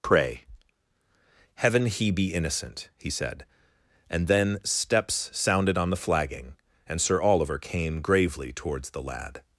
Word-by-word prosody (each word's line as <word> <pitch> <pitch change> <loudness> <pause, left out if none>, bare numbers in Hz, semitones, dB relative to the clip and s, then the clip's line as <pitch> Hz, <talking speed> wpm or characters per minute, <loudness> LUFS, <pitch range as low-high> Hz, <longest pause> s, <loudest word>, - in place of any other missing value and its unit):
"Pray - - +3 1.1
Heaven 120 0 +4
he 110 -1 0
be 95 -1 0
innocent!" 85 -2 -3
he - - -7
said. - - -5 0.6
And 85 0 -2
then 100 0 +4
steps 115 - +1
sounded 95 0 +2
on 85 0 +1
the 95 - 0
flagging, 70 -5 -2 0.3
and 80 +2 -2
Sir 95 +2 +3
Oliver 105 -1 +3
came 80 -2 -4
gravely 80 -7 +1
towards 65 +1 -7
the - - -9
lad. - - -10
90 Hz, 140 wpm, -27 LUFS, 80-100 Hz, 1.1 s, Heaven